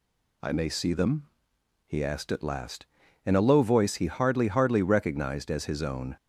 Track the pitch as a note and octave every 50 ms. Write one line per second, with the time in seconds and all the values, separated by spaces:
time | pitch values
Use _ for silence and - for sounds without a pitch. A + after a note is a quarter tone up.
0 | _ _ _ _ _ _ _ _ - - D2 E2 E2 D#2 - - - F2 E2+ D#2+
1 | F2+ G#2+ D3 D3+ D3 _ _ _ _ _ _ _ _ _ _ _ _ _ - D2+
2 | C#2+ C#2+ D2 D2 - - G2 - - D2+ C#2 C2+ B1 B1+ - - - _ _ _
3 | _ _ _ _ _ G2 F#2+ F#2+ G#2 B2 C#3+ D3+ B2+ G2+ A#2+ A2+ G#2 G2 - -
4 | F2+ D#2+ - - C3 C3 B2+ B2+ A#2+ G#2+ F#2 C3 C3 B2 A#2+ G#2+ F#2 F2 G#2 G#2
5 | - F2 D2 D2 D2 C2 C#2+ C#2+ - - D#2+ D2 - - D#2 D2 D#2 C#2+ C2+ C2
6 | C2 C2 C2 _ _